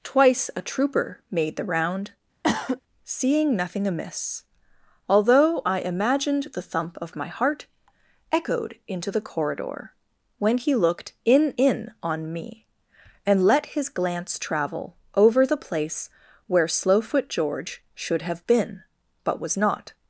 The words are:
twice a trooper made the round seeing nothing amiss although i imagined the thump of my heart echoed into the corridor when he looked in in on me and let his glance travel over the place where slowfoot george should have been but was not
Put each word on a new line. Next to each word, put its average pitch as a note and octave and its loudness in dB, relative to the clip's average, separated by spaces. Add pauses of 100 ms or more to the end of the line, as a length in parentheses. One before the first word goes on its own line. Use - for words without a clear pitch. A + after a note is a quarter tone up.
twice C4 4
a - -6
trooper C4 -2
made D#3 -2
the F3+ -4
round F3+ -4 (920)
seeing C#4+ 0
nothing F#3+ -4
amiss E3 -6 (640)
although B3+ 4
i F#3+ 0
imagined C#4 -2
the F3+ -4
thump E3 -6
of E3 -10
my D3+ -6
heart C#4+ -4 (640)
echoed - -2 (120)
into F#3 -6
the G#3 -2
corridor - -6 (460)
when A3+ 2
he C#4+ 0
looked F3 0 (120)
in C#4+ 4
in A#3+ 0 (120)
on D#3+ -4
me - -10 (600)
and G3 4
let C4 4
his - -4
glance F3 -4
travel D#3+ -4 (180)
over A3+ 6
the D4 0
place D#3+ -6 (380)
where E3+ 4
slowfoot A3 2
george D3+ -4 (120)
should D#3+ -4
have E3+ -8
been A3 0 (420)
but - -2
was D#3+ -4
not G3 -2 (160)